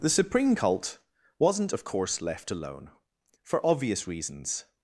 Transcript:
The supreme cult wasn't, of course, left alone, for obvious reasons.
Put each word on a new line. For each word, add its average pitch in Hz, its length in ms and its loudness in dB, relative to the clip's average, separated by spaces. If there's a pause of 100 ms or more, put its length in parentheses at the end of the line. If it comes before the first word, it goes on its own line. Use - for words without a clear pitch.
The 156 80 2
supreme 247 460 4
cult - 480 2 (400)
wasn't, 196 340 2
of - 140 -4
course, - 360 -2
left 82 300 -6
alone, 73 400 -8 (540)
for - 200 -2
obvious 135 440 0
reasons. 80 560 -8 (180)